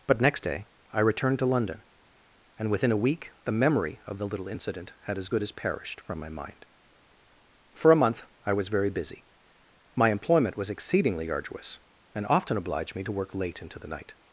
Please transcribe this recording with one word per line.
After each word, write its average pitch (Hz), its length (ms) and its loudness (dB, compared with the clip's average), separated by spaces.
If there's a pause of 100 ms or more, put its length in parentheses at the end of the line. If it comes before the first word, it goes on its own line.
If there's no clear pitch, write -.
But 110 140 4
next 143 200 2
day 85 240 -4 (280)
I 110 60 2
returned 127 400 4
to 131 60 2
London, 123 360 0 (760)
and 110 140 -2
within 113 200 2
a 107 120 2
week 147 280 -2 (140)
the 123 60 -2
memory 113 560 2
of 98 100 -8
the 104 100 -4
little 98 200 -6
incident 95 460 -8 (100)
had 101 140 -4
as 95 120 -6
good 107 160 0
as 101 80 -4
perished - 500 -8
from 82 180 -8
my 78 100 -8
mind. 76 360 -12 (1080)
For - 180 8
a 160 100 8
month 113 240 2 (200)
I 104 80 2
was 98 160 0
very 101 200 0
busy. 90 360 -6 (680)
My 113 160 4
employment 113 460 2
was 98 120 -4
exceedingly 101 600 0
arduous, - 500 -6 (360)
and 104 120 -4
often 139 300 2
obliged 82 380 -4
me 98 80 -6
to 107 80 -6
work 98 240 -4
late 92 260 -4
into - 180 -14
the - 80 -12
night. 78 280 -12 (180)